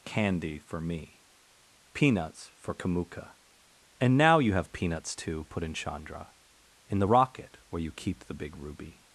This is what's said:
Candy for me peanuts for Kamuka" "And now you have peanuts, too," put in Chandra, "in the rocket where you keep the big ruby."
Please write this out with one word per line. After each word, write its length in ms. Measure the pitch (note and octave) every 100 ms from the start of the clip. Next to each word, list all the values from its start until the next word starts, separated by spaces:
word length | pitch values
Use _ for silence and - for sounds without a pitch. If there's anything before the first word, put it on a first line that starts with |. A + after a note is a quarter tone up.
Candy 540 | - - G#2 F2+ D#2+ D2+
for 220 | - E2+
me 440 | E2 E2 D#2+ _ _ _ _ _ _ _ _
peanuts 580 | - D3 G#2 D#2 - -
for 180 | _ -
Kamuka" 600 | E2+ F#2+ F2 E2+ - - - _ _ _ _ _ _
"And 180 | B2+ C3
now 220 | D#3 E3
you 140 | A#2
have 180 | F#2+ D#2
peanuts, 440 | - F2+ D#2+ -
too," 320 | - - D#2+
put 180 | D#2 -
in 100 | D#2+
Chandra, 600 | D#2 - D2 D#2 D2+ - _ _ _ _ _ _
"in 120 | G2+
the 80 |
rocket 540 | G2 A#2+ C3 - - - _
where 120 | E2+
you 100 | D#2+
keep 320 | - - F#2
the 100 | -
big 220 | D2+ D2+ D2+
ruby." 480 | D2 D2+ D2+ D#2+ _